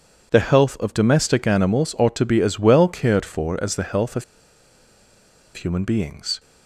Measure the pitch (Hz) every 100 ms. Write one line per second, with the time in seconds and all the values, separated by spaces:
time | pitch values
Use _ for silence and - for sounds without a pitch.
0 | _ _ _ 113 - 139 139 - 107 -
1 | 110 151 - 131 113 101 92 117 160 -
2 | 117 - 113 113 104 98 107 135 180 -
3 | 123 101 - - 80 92 101 - 92 98
4 | 117 123 - _ _ _ _ _ _ _
5 | _ _ _ _ _ - 90 87 95 113
6 | 78 - - - _ _